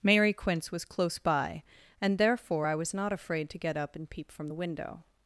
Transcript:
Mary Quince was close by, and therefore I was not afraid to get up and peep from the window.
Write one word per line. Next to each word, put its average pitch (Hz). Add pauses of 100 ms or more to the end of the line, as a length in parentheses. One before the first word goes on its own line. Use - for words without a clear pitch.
Mary 208
Quince 175
was 170
close -
by, 156 (360)
and 196
therefore 202
I 156
was 160
not 196
afraid 160
to -
get 165
up 147
and 156
peep -
from 151
the 151
window. 165 (220)